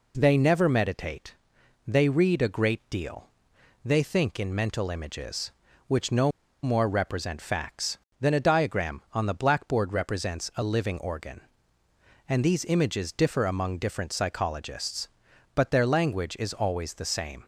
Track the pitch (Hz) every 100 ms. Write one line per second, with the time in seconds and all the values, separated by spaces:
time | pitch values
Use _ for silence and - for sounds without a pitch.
0 | _ 127 143 139 139 170 175 120 98 90
1 | 87 71 - _ _ _ _ _ - 139
2 | 143 139 185 170 117 104 110 113 _ 101
3 | 80 - - _ _ _ _ _ 117 147
4 | 143 190 131 - 95 98 110 117 95 85
5 | 78 - 64 - - _ _ _ _ 131
6 | - 120 139 - _ _ 131 113 110 101
7 | 92 92 92 76 - 87 78 - - -
8 | _ _ 139 147 147 160 143 101 80 71
9 | _ 113 107 90 135 143 - 120 95 98
10 | 90 98 95 82 - - 107 113 104 87
11 | 92 80 78 - _ _ _ _ _ _
12 | _ _ - 131 147 180 - 170 135 104
13 | 87 - - - 98 92 92 90 107 -
14 | 85 - 92 - 85 76 71 - - -
15 | - _ _ _ _ - 131 131 123 151
16 | 165 95 85 - 104 - 101 87 82 -
17 | - - 78 65